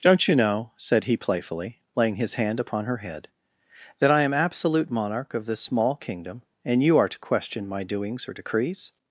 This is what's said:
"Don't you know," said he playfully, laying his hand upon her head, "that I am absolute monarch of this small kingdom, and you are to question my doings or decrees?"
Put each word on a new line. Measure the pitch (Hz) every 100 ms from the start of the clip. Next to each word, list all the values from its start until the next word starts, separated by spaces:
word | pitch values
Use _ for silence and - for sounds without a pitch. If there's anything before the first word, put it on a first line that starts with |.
"Don't | 180 185 -
you |
know," | 147 107 104 117 -
said | - 113
he | 113
playfully, | 117 - 92 - 82 95 - _
laying | - 113
his | 98 113
hand | - 107 110
upon | 120 107
her | 107 120
head, | 98 78 - _ _ _ _ - - _
"that | 143
I | 151
am | 143
absolute | 143 175 - 165 156 156
monarch | 117 104 110 139
of | 120
this | 110 110
small | - 120 117
kingdom, | 147 - 90 85 117 _ _
and | 151 123
you | 147 151
are | 98
to | -
question | - 113 - 110 98
my | 98
doings | 92 104 101 123 -
or |
decrees?" | 101 - 110 135 190 - _ _